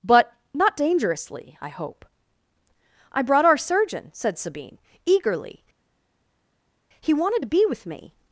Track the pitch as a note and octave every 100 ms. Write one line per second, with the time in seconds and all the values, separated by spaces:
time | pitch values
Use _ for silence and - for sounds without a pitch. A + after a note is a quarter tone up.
0 | F#3 A#3+ A#3 _ _ C#4+ G4+ E4 D4 F4+
1 | G#3 D#3 - B2 - - D3 D#3+ D#3 -
2 | - _ _ _ _ _ _ _ _ _
3 | _ - B3+ C#4 E4 D4 - F4+ G#4+ F3
4 | D3 - A3+ E3+ E3+ D3+ A#2+ - _ _
5 | - F#4+ A3 E3+ - - _ _ _ _
6 | _ _ _ _ _ _ _ _ _ _
7 | - D4+ F4+ A4+ A3+ E4+ G#4+ A#3+ F3 C3
8 | A#2 _ _